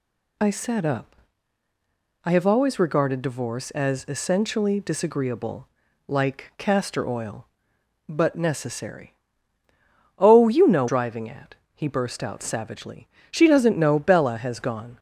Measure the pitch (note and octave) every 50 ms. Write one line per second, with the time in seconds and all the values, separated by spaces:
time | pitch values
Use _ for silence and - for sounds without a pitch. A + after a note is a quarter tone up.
0 | _ _ _ _ _ _ _ _ G#3+ G#3 G3 - - - A#3 A3 E3 D#3 B2+ G#2
1 | - _ _ _ _ _ _ _ _ _ _ _ _ _ _ _ _ _ _ _
2 | _ _ _ _ _ E3+ F3 F3+ E3+ G3 G#3 B3 C#4 C4+ B3 - F#3 D3 - D3
3 | C#3 C3 C3 B2+ B2+ C#3 A#2+ B2+ B2 A#2 A2+ B2 - - - D3 C#3 C3+ C3+ C3
4 | - - C#3+ - - - F3+ F#3+ A3 - - A3 G#3 G3+ G3+ G3+ G3 - D#3 -
5 | - D#3+ - D3 C3+ B2 A#2+ G2+ A#2 A2 G2+ A2+ C3 _ _ _ _ _ _ _
6 | _ - C#3 C#3 C3+ C3+ C3 - - - _ - - G#3 G3 G3 - - - C#3
7 | - B2 B2 A#2 A2+ G#2 - A#2+ - _ _ _ _ _ _ _ _ _ _ _
8 | _ - D#3 D3 E3+ D#3 - E3 E3 E3 C#3+ - - D#3+ - - A#2 G#2 - -
9 | - - _ _ _ _ _ _ _ _ _ _ _ _ _ _ _ _ _ _
10 | _ _ _ _ F#3 G#3+ A3+ A#3 A#3 A3+ A3+ D#4+ G4+ E4 G3 C#3+ B2 A#2+ C3 B2+
11 | A#2+ A#2+ A2 A#2 A2 A2 A#2 - - _ - _ _ _ _ _ D#3 C#3+ - C3+
12 | B2 A#2+ - - - A2 G2 - - - - A#2 A2 - - - - G#2+ G#2+ G#2
13 | - _ _ _ _ _ - - E4 D#4+ D4 C#4 A#3 A#3 F#3+ D#3+ D#3+ D3 D3 D3+
14 | D3 - F#3 F3 D3 B2 A2+ A2+ A#2+ B2+ A#2+ - - C3 A2+ G#2+ A2+ A#2+ A#2+ _